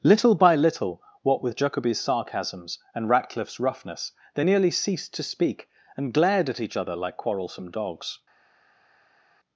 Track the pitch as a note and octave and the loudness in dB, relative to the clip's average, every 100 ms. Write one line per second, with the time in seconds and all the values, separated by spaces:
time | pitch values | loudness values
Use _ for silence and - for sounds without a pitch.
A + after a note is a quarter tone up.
0 | D3+ G#3+ A#3+ F#3 F3+ D#3 D#3 - G2 E2+ | 6 6 6 6 6 6 2 2 -4 -4
1 | - _ C3+ C3+ B2+ A2 C#3 - B2 A2 | -16 _ 0 2 0 0 -2 0 -2 -2
2 | - B2 A2 G#2 F2+ F#2 F2 - _ A#2 | -2 -2 -2 -6 -6 -10 -14 -16 _ -8
3 | A2 B2 - A#2+ G#2 - B2+ - F#2 E2+ | 0 0 0 -8 -8 -4 -4 -4 -12 -12
4 | - _ _ - D#3+ G3 F3+ - - F#3 | -12 _ _ -2 2 2 2 0 -4 -4
5 | - - D3 - E3+ G#2 - _ _ - | -8 -10 -10 -2 -2 -2 -14 _ _ -6
6 | C#3 C3 F3+ G3+ D3 A#2 A2 G#2+ F#2+ F2 | -2 2 2 2 -2 -4 -4 -4 -4 -4
7 | F2+ - A#2+ G2 F2+ - F2+ G#2+ G2+ E2 | -6 -4 -4 -4 -6 -10 -10 -6 -6 -8
8 | - - _ _ _ _ _ _ _ _ | -12 -14 _ _ _ _ _ _ _ _
9 | _ _ _ _ _ | _ _ _ _ _